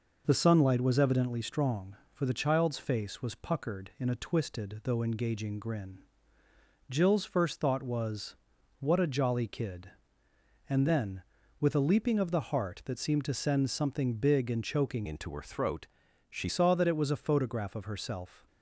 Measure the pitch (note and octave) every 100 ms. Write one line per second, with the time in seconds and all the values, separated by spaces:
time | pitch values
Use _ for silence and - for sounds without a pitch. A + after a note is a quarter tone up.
0 | _ _ - C#3 E3+ E3+ C3+ B2 B2+ B2+
1 | C#3 B2+ B2 A#2+ - - C#3 G#2+ F#2 G2
2 | _ - C3 B2 D3 D#3+ E3 - - A#2+
3 | G2+ - A#2+ - - E3 - G2 F#2+ -
4 | B2+ A#2+ - E3 - - G2+ G#2+ B2+ A#2
5 | A2+ A2+ A#2+ G#2+ G#2+ G#2 A2+ A2 F#2+ F#2+
6 | _ _ _ _ _ _ _ _ - C3
7 | F#3 G#3 - F3+ E3+ - C#3+ C3 B2+ A#2+
8 | A2+ G#2 - - _ _ _ _ C3+ F3+
9 | E3+ C3 B2+ B2 A#2 - G#2+ F2+ - -
10 | _ _ _ _ _ _ _ C3+ C#3 D#3+
11 | G#2 F#2+ - _ _ _ C#3+ D3 C#3 G#3
12 | B3 A3 F3+ E3 - C#3 G2 - - B2
13 | - D3+ C3+ B2+ D3+ C#3 C3+ - C#3+ -
14 | B2+ A2+ C#3 C#3+ A#2 A#2 - D3+ C3+ A#2+
15 | G2 D2+ E2+ D2 - - A#2 D#2 - _
16 | _ _ _ - F2+ - F3 F3+ E3+ D#3
17 | C#3+ C#3+ - D3 B2+ A#2 G2+ A2 G#2 G#2
18 | - F#2+ F2+ - _ _